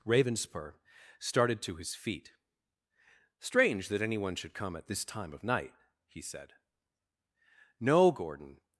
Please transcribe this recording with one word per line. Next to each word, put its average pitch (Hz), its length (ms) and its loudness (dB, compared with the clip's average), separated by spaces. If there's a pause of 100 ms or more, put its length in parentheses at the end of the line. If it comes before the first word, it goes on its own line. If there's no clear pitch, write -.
Ravenspur 113 680 0 (440)
started 120 420 2
to 92 140 -8
his 80 180 -10
feet. - 400 -6 (1040)
"Strange 147 500 2
that 104 120 0
anyone 104 340 -2
should - 200 -10
come 95 200 -6
at 76 120 -14
this - 180 -4
time 92 280 -10
of 71 120 -12
night," 101 300 -2 (340)
he - 140 -16
said. - 320 -14 (1200)
"No, 165 320 6
Gordon 76 520 -10 (160)